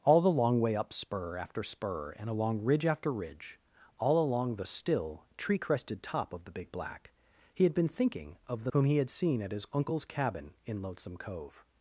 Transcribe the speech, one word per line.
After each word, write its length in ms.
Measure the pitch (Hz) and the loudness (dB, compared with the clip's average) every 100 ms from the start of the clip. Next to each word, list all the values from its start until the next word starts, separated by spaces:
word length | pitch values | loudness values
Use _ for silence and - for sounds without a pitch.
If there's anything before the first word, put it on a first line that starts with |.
All 160 | - 160 | 8 6
the 120 | 180 | 6
long 280 | 151 117 120 | 4 4 4
way 160 | 113 | 4
up 180 | 107 - | 0 -2
spur 440 | - - 101 85 90 | -4 -2 -4 -4 -6
after 240 | 87 - | -6 -6
spur 500 | 101 - 104 85 73 | -4 -4 -4 -4 -8
and 140 | - 110 | -8 -4
along 360 | 110 110 110 | 0 0 0
ridge 240 | 110 151 160 | 2 2 2
after 260 | 151 160 | 0 -2
ridge, 460 | 117 82 76 - - _ _ - _ | -4 -6 -12 -18 -20 _ _ -20 _
all 180 | 127 165 | 2 4
along 380 | 151 120 123 | 2 0 0
the 100 | 107 | -2
still, 600 | - - - 139 78 78 _ - | 0 0 2 0 0 -10 _ -10
tree 220 | - 202 | -2 -2
crested 420 | - 143 - 101 | 2 0 0 -8
top 320 | - 151 - | -4 -4 -4
of 120 | 87 | -8
the 60 | 85 | -10
Big 200 | 87 85 | -12 -8
Black, 400 | 92 73 71 - _ _ _ _ | -8 -8 -10 -18 _ _ _ _
he 120 | - | 2
had 100 | 180 | 2
been 120 | 156 165 | 4 0
thinking 520 | - 254 - 73 - - | 2 0 0 -12 -16 -8
of 160 | 117 | -4
the" 80 | 120 | 2
whom 160 | 143 139 | 4 4
he 100 | 147 | 4
had 140 | 127 | 2
seen 320 | - 175 123 | 2 2 0
at 100 | 98 | -2
his 160 | 104 - | -4 -2
uncle's 320 | 143 147 156 | -2 0 -2
cabin 500 | - - 131 90 73 - - | -4 -2 -2 -2 -12 -14 -8
in 160 | 107 | -6
Lonesome 360 | 95 87 - 90 | -6 -6 -8 -8
Cove. 460 | - 90 71 - _ _ | -8 -8 -10 -16 _ _